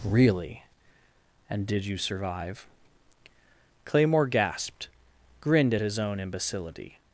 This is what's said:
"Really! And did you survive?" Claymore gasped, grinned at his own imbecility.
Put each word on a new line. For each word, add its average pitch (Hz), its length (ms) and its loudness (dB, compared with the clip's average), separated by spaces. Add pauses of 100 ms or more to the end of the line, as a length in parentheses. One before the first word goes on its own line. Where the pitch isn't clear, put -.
"Really! 101 600 2 (840)
And 104 180 -4
did 101 180 -2
you 101 120 -4
survive?" 92 680 -6 (1200)
Claymore 156 420 4
gasped, 110 640 -2 (520)
grinned 147 320 4
at 107 80 2
his 104 180 -2
own 104 220 -2
imbecility. 92 800 -8 (120)